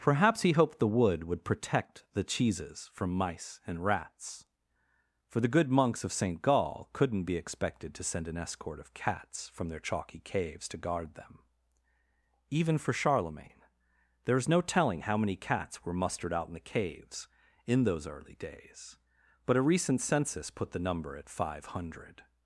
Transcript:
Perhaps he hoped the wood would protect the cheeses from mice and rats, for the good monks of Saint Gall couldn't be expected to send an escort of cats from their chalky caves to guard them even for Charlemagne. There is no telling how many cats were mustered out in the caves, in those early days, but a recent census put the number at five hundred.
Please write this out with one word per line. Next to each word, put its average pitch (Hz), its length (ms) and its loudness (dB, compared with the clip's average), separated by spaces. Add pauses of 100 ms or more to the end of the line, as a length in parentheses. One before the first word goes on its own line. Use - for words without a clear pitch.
Perhaps 175 400 4
he 175 120 6
hoped 156 260 4
the 117 80 6
wood 104 380 4
would 87 180 -2
protect - 680 -2
the 101 100 0
cheeses 90 680 -2
from 90 240 -2
mice 92 520 -4
and 85 180 -6
rats, - 600 -2 (800)
for - 120 -2
the 117 140 2
good 156 160 4
monks 131 340 4
of 92 80 -4
Saint 87 300 -2
Gall 117 500 2
couldn't 110 340 0
be 87 120 -2
expected 82 560 -6
to - 100 -12
send 82 240 -6
an 82 80 -8
escort - 440 -8
of - 160 -18
cats - 520 -6
from - 220 -8
their 78 100 -8
chalky - 380 -6
caves 82 520 -6
to - 80 -10
guard 85 360 -4
them - 300 -20 (1040)
even 160 300 2
for 139 140 -2
Charlemagne. 85 680 -2 (640)
There 123 120 4
is 131 120 0
no 170 100 4
telling 147 420 0
how 107 160 0
many 104 180 0
cats - 500 -6
were 87 80 -4
mustered 90 400 -2
out 82 140 -2
in 78 80 -12
the 80 40 -10
caves, - 680 -6 (400)
in 127 160 4
those 82 240 0
early 73 280 -14
days, - 600 -14 (480)
but 127 100 4
a 127 60 6
recent 143 400 4
census - 480 0
put - 220 -6
the 87 160 -2
number 80 280 -2
at 73 140 -14
five 76 360 -4 (120)
hundred. - 460 -10 (220)